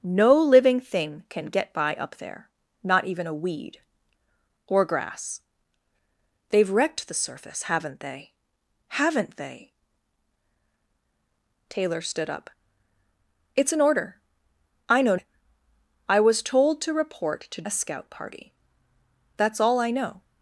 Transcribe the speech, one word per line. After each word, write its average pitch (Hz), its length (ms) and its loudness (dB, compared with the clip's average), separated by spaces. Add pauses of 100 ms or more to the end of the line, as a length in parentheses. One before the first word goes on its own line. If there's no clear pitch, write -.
No 214 380 6
living 262 380 6
thing 156 500 -6
can - 160 -8
get - 280 -4
by 151 200 -2
up - 220 -8
there, - 340 -14 (340)
not 185 220 2
even 175 220 -6
a 160 80 -6
weed, 156 460 -8 (840)
or 196 180 2
grass. - 580 -6 (1080)
They've 208 200 4
wrecked 254 380 0
the 175 60 -14
surface, - 500 -8
haven't 160 360 -4
they? 135 340 -12 (560)
Haven't 294 480 -2
they?" 139 360 -14 (2000)
Taylor 170 320 -4
stood 160 300 -6
up. - 180 -12 (1040)
"It's 277 160 2
an 311 100 0
order. 285 380 0 (720)
I 254 140 4
know 214 120 4
it. - 100 -4 (840)
I 202 140 4
was 220 220 4
told 294 400 2
to 320 100 -4
report 302 580 -4
to - 120 -12
a 190 80 -10
scout - 400 -8
party. - 420 -16 (840)
That's 214 240 0
all 240 180 4
I 233 140 -2
know." 240 300 -6 (200)